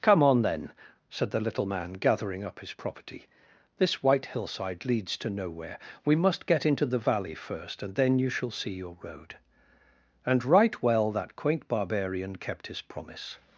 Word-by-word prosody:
"Come 205 -8 +8
on 135 -4 +7
then," - - -2 0.4
said - - -3
the - - 0
little 110 -1 -2
man, 95 -2 -4
gathering 100 0 0
up 100 - -9
his - - -9
property. - - -10 0.5
"This 185 -6 +2
white 135 0 +4
hillside 95 -6 -6
leads 115 -8 -1
to 115 - -5
nowhere; 90 -5 -7 0.3
we 150 +1 +6
must 180 +3 +2
get 160 -4 +3
into 150 -1 +3
the 125 -2 0
valley 100 -7 0
first, - - -9
and 95 -1 -7
then 130 +1 +4
you 130 0 +2
shall 125 -1 -2
see 105 - -4
your 90 -2 -9
road." - - -13 0.9
And 125 -1 +2
right 195 - +6
well 110 -3 +4
that 105 - -5
quaint 155 -1 -1
barbarian 95 -3 -2
kept - - -7
his - - -7
promise. - - -11
110 Hz, 175 wpm, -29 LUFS, 95-135 Hz, 0.9 s, Come